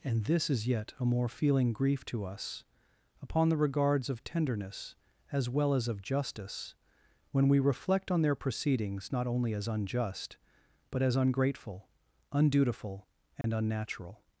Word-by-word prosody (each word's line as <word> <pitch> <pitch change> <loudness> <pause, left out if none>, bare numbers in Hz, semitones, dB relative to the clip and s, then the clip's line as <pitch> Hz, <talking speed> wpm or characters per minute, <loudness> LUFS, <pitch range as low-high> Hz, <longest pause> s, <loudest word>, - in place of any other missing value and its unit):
And 115 -6 0
this 165 +3 +2
is 120 -5 0
yet 115 -4 -1
a 125 - -1
more 120 0 +2
feeling 135 -2 +2
grief 135 +3 +1
to 110 -4 -4
us, 95 +3 -7 0.6
upon 160 0 +2
the 160 - +3
regards 145 -2 +2
of 125 -4 -4
tenderness 115 - -3 0.4
as 135 -3 0
well 145 +2 +2
as 125 -3 +1
of 110 -4 -3
justice, 110 -3 -4 0.6
when 135 0 +4
we 140 0 +6
reflect 185 +9 +1
on 175 -2 +3
their 150 -2 +3
proceedings 110 -8 -2
not 125 -1 -1
only 120 -2 0
as 105 +1 -3
unjust, 110 -1 -3 0.5
but 130 - -2
as 130 -2 +3
ungrateful, 130 -7 0 0.5
undutiful, 135 -9 +2 0.3
and 115 -1 -2
unnatural. 110 -3 -3
125 Hz, 150 wpm, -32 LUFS, 110-140 Hz, 0.6 s, we